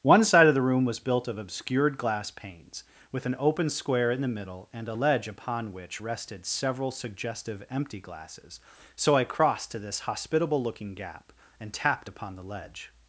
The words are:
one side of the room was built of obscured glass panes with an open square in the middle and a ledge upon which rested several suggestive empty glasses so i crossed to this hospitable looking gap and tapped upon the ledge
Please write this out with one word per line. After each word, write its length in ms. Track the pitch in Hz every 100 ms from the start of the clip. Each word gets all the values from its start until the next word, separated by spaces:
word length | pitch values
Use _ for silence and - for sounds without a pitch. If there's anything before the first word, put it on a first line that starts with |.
one 200 | 131 196
side 240 | 214 170 160
of 80 |
the 80 | 135
room 200 | 127 131
was 140 | 127 113
built 300 | 131 123 123
of 100 | 107
obscured 580 | 95 - - 127 147
glass 360 | 135 120 107 104
panes 520 | - 98 85 73 - - - _
with 160 | 131 127
an 80 | 127
open 320 | 147 156 160
square 400 | - - 123 120
in 120 | 127
the 60 | 135
middle 400 | 107 95 92 -
and 140 | 117 110
a 80 |
ledge 340 | 113 143 127 110
upon 460 | 98 - 117 110
which 280 | 92 87 -
rested 460 | 110 117 - 98
several 460 | 87 - 135 127 135
suggestive 760 | 127 120 101 117 110 - 101 -
empty 280 | 131 147 101
glasses 640 | 90 82 80 - - - - - -
so 220 | - - 139
i 80 |
crossed 460 | 123 - 156 110 -
to 80 | 113
this 220 | 104 -
hospitable 600 | - 107 - 160 160 147
looking 300 | 117 110 104
gap 400 | 95 92 80 - _ - _
and 140 | 107
tapped 380 | - 147 127 -
upon 260 | - 104
the 80 | 92
ledge 480 | 92 101 78 - - _